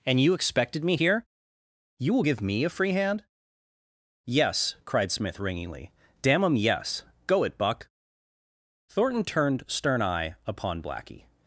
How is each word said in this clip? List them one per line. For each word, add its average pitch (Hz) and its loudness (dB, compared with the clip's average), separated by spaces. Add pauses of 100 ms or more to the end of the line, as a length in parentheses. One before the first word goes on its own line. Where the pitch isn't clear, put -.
"And 131 4
you 160 6
expected 147 0
me 175 2
here? 180 2 (720)
You 147 0
will 254 2
give 143 0
me 101 0
a 170 0
free 190 -2
hand?" 196 -2 (1000)
"Yes," 123 0
cried 101 0
Smith 98 -6
ringingly. 87 -6 (300)
"Damn 147 4
'em, 165 2
yes. - 0 (240)
Go 185 2
it, - -4
Buck!" 104 -2 (1000)
Thornton 240 0
turned 143 0
stern 131 -2
eye 85 -2 (100)
upon 90 -4
Blackie. 64 -12 (180)